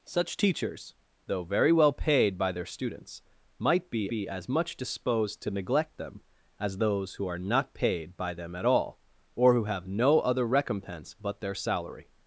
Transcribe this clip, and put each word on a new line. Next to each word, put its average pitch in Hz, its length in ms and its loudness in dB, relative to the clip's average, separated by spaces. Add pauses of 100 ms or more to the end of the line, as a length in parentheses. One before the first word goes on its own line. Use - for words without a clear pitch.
Such - 320 -2
teachers, 117 580 0 (320)
though 95 160 -2
very 104 280 4
well 151 220 6
paid 117 440 2
by 92 140 0
their 87 140 -6
students, - 560 -8 (380)
might 160 300 2
be 104 220 0
be 104 220 -2
as 95 200 -8
much 156 280 -2
disposed 117 680 -2
to 104 80 -2
neglect 98 480 -2
them, 80 240 -10 (380)
as 101 180 -4
those 101 380 0
who 98 120 -2
are 87 100 -2
not 107 360 -2
paid 90 440 -2
by 90 160 -4
them 87 220 -8
at 92 100 -4
all 117 340 0 (360)
or 123 180 6
who 113 120 2
have 95 200 -4
no 120 340 2
other 123 260 0
recompense 104 760 -2
but 101 200 -6
their 98 120 -4
salary. 87 540 -4 (180)